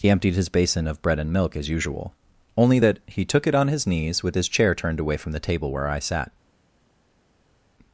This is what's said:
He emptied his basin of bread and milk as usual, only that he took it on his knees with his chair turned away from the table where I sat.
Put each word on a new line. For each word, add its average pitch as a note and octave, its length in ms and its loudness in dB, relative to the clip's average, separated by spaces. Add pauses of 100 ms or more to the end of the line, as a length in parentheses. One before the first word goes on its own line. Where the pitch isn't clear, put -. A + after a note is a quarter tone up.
He G2+ 80 4
emptied G2 240 4
his F2+ 160 0
basin F2+ 380 2
of D2+ 160 -6
bread D#2+ 160 0
and D2+ 120 -4
milk F#2 240 0
as D2 140 -6
usual, - 460 -6 (420)
only B2 220 4
that A2+ 300 4
he - 180 -4
took C#3+ 220 0
it D3+ 80 2
on C#3 120 4
his D3 200 -2
knees E2 340 -2
with F2+ 140 -4
his F2+ 120 0
chair G2 280 2
turned D#2+ 240 -4
away D2+ 180 -2
from D#2 160 -8
the D#2 60 -4
table D2+ 320 -4
where C#2 180 -4
I D2 80 -2
sat. D2 340 -6 (1600)